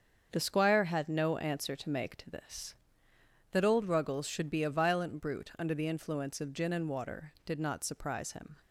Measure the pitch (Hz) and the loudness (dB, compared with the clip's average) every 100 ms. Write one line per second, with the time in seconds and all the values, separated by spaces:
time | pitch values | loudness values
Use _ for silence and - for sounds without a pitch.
0 | _ _ _ 165 - 202 196 214 180 170 | _ _ _ -2 0 4 6 6 4 0
1 | 151 156 160 160 156 143 - 139 - 139 | 0 2 2 2 -2 -2 -4 -6 -2 -2
2 | 117 - - - - - - - _ _ | -2 -8 -12 -14 -12 -12 -12 -14 _ _
3 | _ _ _ _ _ 190 202 226 202 165 | _ _ _ _ _ 4 6 4 4 2
4 | 147 135 147 - 156 160 151 143 165 175 | 2 -2 -2 -4 0 2 2 4 4 4
5 | 175 151 151 135 - - 165 156 156 160 | 0 -4 -4 -4 -6 -4 -2 0 0 -2
6 | - 147 139 - 143 135 170 175 160 135 | -2 -2 -2 -4 -6 -2 0 0 0 -2
7 | 120 - 156 _ - 151 156 113 - 147 | -4 -8 -10 _ -6 -2 -2 -2 -4 -4
8 | 147 117 - - - 151 _ | -4 -4 -6 -10 -14 -18 _